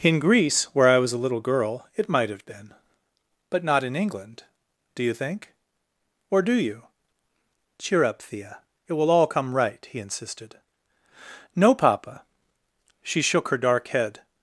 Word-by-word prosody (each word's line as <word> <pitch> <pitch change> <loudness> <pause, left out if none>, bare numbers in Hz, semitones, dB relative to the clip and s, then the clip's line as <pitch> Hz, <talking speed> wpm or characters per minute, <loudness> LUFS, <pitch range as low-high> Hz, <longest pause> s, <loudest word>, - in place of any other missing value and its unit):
In 165 -2 +5
Greece, 180 - +4
where 130 -2 +6
I 130 - +7
was 125 -1 0
a - - -3
little 120 -2 -3
girl, 125 -1 -2
it 215 -1 -3
might 115 -11 +1
have 100 -1 -14
been; 105 0 -19 0.8
but 180 -1 -2
not 140 -3 +2
in 130 +4 -5
England, 115 - -6 0.5
do 125 - -5
you 120 - 0
think? 145 - -8 0.8
Or 195 -1 +3
do 235 +5 0
you?" 115 - -2 0.9
"Cheer - - +1
up, - - -5
Thea. 100 0 -14 0.3
It 170 - -4
will 155 +1 +1
all 170 -2 +6
come 130 -3 -4
right," 130 - -1
he 130 - -10
insisted. 110 +1 -10 1.0
"No, 215 +8 +7
papa." 265 - 0 0.8
She 165 - -2
shook 165 +3 +1
her 135 - 0
dark 125 -1 +1
head. - - -3
130 Hz, 160 wpm, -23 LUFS, 115-170 Hz, 1.0 s, I